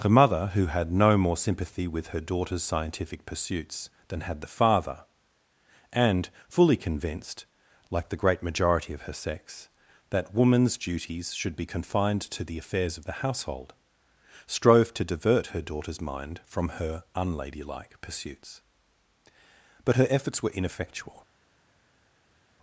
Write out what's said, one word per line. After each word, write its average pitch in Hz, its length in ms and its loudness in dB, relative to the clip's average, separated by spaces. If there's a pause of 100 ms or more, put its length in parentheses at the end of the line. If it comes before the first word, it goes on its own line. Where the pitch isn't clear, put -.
The 104 80 2
mother, 104 460 6
who 98 100 4
had 82 260 -2
no 104 240 6
more 87 220 4
sympathy 92 500 -4
with 80 200 -6
her 82 140 -4
daughter's 87 420 -4
scientific 80 640 -4
pursuits - 640 -8 (160)
than 85 140 -6
had 76 200 -6
the - 140 -14
father, 98 480 2 (880)
and, 104 340 4 (220)
fully 170 260 6
convinced, 78 720 -6 (440)
like 85 180 -2
the 95 80 -6
great 92 260 0
majority 87 520 0
of 73 80 -12
her - 100 -10
sex, - 560 -12 (400)
that 92 260 -4
woman's 123 440 4
duties 85 560 -6
should 87 200 -6
be 85 120 -6
confined 101 560 -2
to - 220 -10
the 85 120 -8
affairs 87 400 -4
of 76 80 -16
the - 160 -10
household, 71 540 -6 (720)
strove 117 480 6
to - 100 -2
divert 95 440 0
her 90 120 -6
daughter's 76 400 -8
mind 73 440 -8
from - 360 -4
her 80 220 -4 (140)
"unladylike" 73 840 -6
pursuits. - 640 -14 (1200)
But 117 120 4
her 123 120 6
efforts - 360 0
were 110 80 0
ineffectual. - 640 -6 (1500)